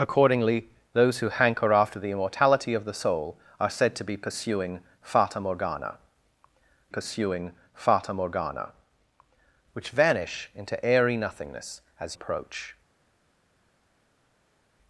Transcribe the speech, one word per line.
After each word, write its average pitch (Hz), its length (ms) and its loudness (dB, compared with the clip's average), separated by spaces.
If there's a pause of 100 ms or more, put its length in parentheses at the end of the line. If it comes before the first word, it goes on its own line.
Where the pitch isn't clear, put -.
Accordingly, 123 640 4 (280)
those 123 260 4
who 113 100 -2
hanker 117 420 2
after 104 280 4
the 101 100 -6
immortality 120 640 2
of 107 120 -4
the 104 80 -6
soul 85 440 -2 (220)
are - 100 0
said - 260 2
to - 80 -10
be 101 140 -6
pursuing 98 640 -4 (200)
fata 107 400 2
morgana 87 540 -4 (960)
pursuing 92 640 -6 (200)
fata 101 420 0
morgana 85 560 -6 (1040)
which - 160 -12
vanish 123 680 0
into - 300 -6
airy 123 320 4
nothingness 76 640 -8 (180)
as - 160 -10
approach. - 640 -8 (2250)